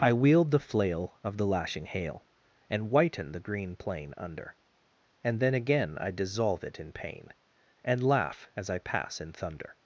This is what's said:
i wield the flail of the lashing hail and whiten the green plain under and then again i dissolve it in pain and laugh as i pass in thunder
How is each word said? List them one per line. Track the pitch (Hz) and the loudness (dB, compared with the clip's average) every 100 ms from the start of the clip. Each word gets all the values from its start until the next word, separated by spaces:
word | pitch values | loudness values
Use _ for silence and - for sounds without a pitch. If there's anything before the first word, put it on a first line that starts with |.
i | 127 | 6
wield | 120 139 165 160 | 6 8 8 6
the | 143 | 2
flail | - 110 98 82 90 _ | 2 2 2 0 -4 _
of | 104 101 | -6 -2
the | |
lashing | 101 92 82 - | 0 0 -2 -6
hail | 80 92 80 - _ _ _ _ _ | -6 -6 -6 -8 _ _ _ _ _
and | 107 110 | -4 2
whiten | 131 165 - 73 | 4 2 -2 -8
the | 85 | -8
green | 85 104 92 | -6 -6 -6
plain | 90 - 85 73 - | -8 -6 -6 -8 -10
under | 90 78 - - _ _ _ _ _ _ | -10 -10 -14 -18 _ _ _ _ _ _
and | 120 113 | -2 2
then | 131 | 2
again | 131 117 143 87 78 | 2 2 2 2 -4
i | 98 | -6
dissolve | 92 95 101 110 87 | -4 -4 0 0 0
it | 76 - | -6 -10
in | 80 | -14
pain | - - - - - _ _ _ _ | -10 -12 -12 -18 -20 _ _ _ _
and | 127 123 | -2 2
laugh | 131 135 76 - - | 4 2 0 -6 -12
as | - 101 | -8 -4
i | 92 | -4
pass | - 90 - - | -2 -4 -4 -10
in | 80 | -10
thunder | - 87 76 - - | -8 -8 -8 -14 -16